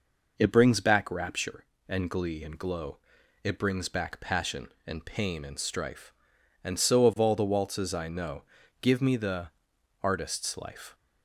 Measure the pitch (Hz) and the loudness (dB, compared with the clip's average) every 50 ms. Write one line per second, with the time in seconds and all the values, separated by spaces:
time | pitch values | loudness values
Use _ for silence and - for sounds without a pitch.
0 | _ _ _ _ _ _ _ _ 107 98 - 117 120 127 117 101 - 107 107 101 | _ _ _ _ _ _ _ _ 2 6 8 8 8 8 6 4 4 4 4 4
1 | - - 90 87 85 92 - - - - - - _ _ _ _ _ - 98 95 | 2 -2 -6 -6 -6 -6 -4 -6 -6 -6 -8 -14 _ _ _ _ _ -4 -4 -2
2 | 92 87 - 92 87 85 80 78 78 80 78 - - 92 87 85 78 69 - _ | -2 -2 -2 -2 -2 -2 -4 -6 -8 -12 -10 -6 -6 -4 -4 -4 -6 -8 -10 _
3 | _ _ _ _ _ _ _ _ _ 98 95 _ 101 101 95 92 85 - - 90 | _ _ _ _ _ _ _ _ _ -4 -2 _ 0 0 0 -2 -4 -4 -4 -4
4 | 85 - - - - - 92 87 82 - - 67 62 - _ _ _ - 90 80 | -4 -4 -8 -14 -4 -2 -2 0 0 -4 -8 -8 -10 -14 _ _ _ -10 -10 -10
5 | - - - - 107 95 85 78 69 69 73 - - - - 92 80 65 57 - | -10 -8 -6 -4 -4 -4 -4 -6 -8 -10 -8 -8 -8 -6 -6 -6 -6 -8 -10 -14
6 | - - _ _ _ _ _ _ _ _ _ _ - 95 92 90 - - 127 123 | -20 -20 _ _ _ _ _ _ _ _ _ _ -8 -6 -2 0 2 4 6 8
7 | 123 117 101 113 110 110 107 101 107 98 101 101 98 - - - 95 87 95 85 | 8 6 6 6 2 4 4 2 2 2 2 0 0 -2 -4 -4 -4 -4 -4 -4
8 | 82 82 82 90 85 78 71 - _ _ - - - _ _ _ - 123 131 120 | -6 -6 -6 -6 -6 -6 -8 -10 _ _ -20 -20 -20 _ _ _ 2 2 2 4
9 | 135 131 131 117 107 98 92 90 87 82 _ _ _ _ _ _ _ _ _ _ | 2 0 0 0 0 -2 -2 -4 -6 -10 _ _ _ _ _ _ _ _ _ _
10 | - 98 95 85 78 - - - - - - - - - - - - - - _ | 0 0 0 0 -2 -6 -6 -6 -6 -8 -8 -8 -10 -12 -12 -14 -18 -18 -20 _
11 | _ _ _ _ | _ _ _ _